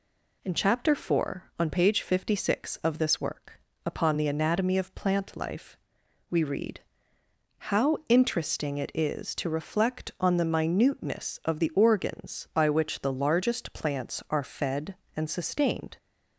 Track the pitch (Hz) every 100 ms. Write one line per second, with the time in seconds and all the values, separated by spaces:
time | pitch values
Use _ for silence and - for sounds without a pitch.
0 | _ _ _ _ - 165 196 240 - 294
1 | - 139 - 180 - - 165 180 180 220
2 | - 185 - 208 - - - - 165 156
3 | 160 - - - - - _ _ - -
4 | 160 151 151 147 156 170 185 185 185 -
5 | 196 196 190 - - - - - _ _
6 | _ _ _ 170 147 143 50 - _ _
7 | _ _ _ _ _ _ - 202 277 320
8 | _ 247 254 170 160 - 147 143 139 -
9 | 151 - - - 170 156 - 208 233 -
10 | - _ 185 175 165 160 160 180 262 -
11 | 156 - - - - 156 165 - 226 208
12 | - - - - - - 151 151 151 -
13 | 143 131 139 170 233 233 - - 156 139
14 | 123 - - 151 135 - 139 139 156 -
15 | _ - 156 - - - 277 - - -
16 | _ _ _